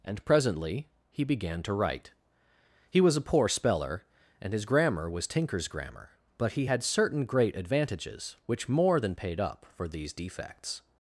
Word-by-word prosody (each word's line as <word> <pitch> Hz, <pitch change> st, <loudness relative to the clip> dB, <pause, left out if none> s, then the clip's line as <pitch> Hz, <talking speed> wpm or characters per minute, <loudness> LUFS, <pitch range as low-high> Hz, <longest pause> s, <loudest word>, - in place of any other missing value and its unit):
And 100 Hz, 0 st, -8 dB
presently, 130 Hz, -, +2 dB, 0.2 s
he 145 Hz, -, -1 dB
began 90 Hz, -, -2 dB
to 105 Hz, -, -3 dB
write. 105 Hz, +1 st, -1 dB, 0.8 s
He 185 Hz, -, +6 dB
was 175 Hz, -4 st, +7 dB
a 150 Hz, -, +1 dB
poor -, -, +4 dB
speller, -, -, 0 dB, 0.4 s
and -, -, -6 dB
his 105 Hz, -1 st, -1 dB
grammar 140 Hz, -, +3 dB
was 85 Hz, +1 st, -3 dB
tinker's 155 Hz, -, -1 dB
grammar, -, -, -11 dB, 0.3 s
but 115 Hz, -2 st, -1 dB
he 140 Hz, -, 0 dB
had 125 Hz, -2 st, +1 dB
certain 150 Hz, -, +2 dB
great 120 Hz, -5 st, +2 dB
advantages 135 Hz, +11 st, -3 dB
which 120 Hz, +1 st, -3 dB
more 165 Hz, +4 st, +5 dB
than 100 Hz, -9 st, -2 dB
paid 90 Hz, -2 st, -5 dB
up -, -, -4 dB
for 90 Hz, -2 st, -6 dB
these 75 Hz, -2 st, -8 dB
defects. 90 Hz, +2 st, -8 dB
115 Hz, 170 wpm, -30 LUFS, 90-150 Hz, 0.8 s, was